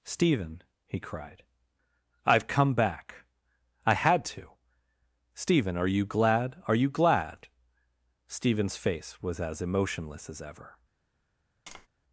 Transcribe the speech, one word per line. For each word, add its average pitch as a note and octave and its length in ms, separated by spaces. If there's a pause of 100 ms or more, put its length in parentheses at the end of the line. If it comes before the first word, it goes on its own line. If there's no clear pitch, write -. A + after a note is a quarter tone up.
"Stephen," G2 600 (220)
he - 140
cried. D#2 440 (800)
"I've A2+ 220
come C#3 260
back! G#2+ 520 (600)
I A2 80
had D#3 320
to! - 260 (840)
Stephen, G#2 440
are F2+ 100
you G2 180
glad A2+ 640
are A2+ 80
you B2+ 140
glad?" C3 580 (800)
Stephen's G#2 500
face - 440
was F2 180
as D#2+ 220
emotionless F2+ 680
as D#2 120
ever. - 380 (1300)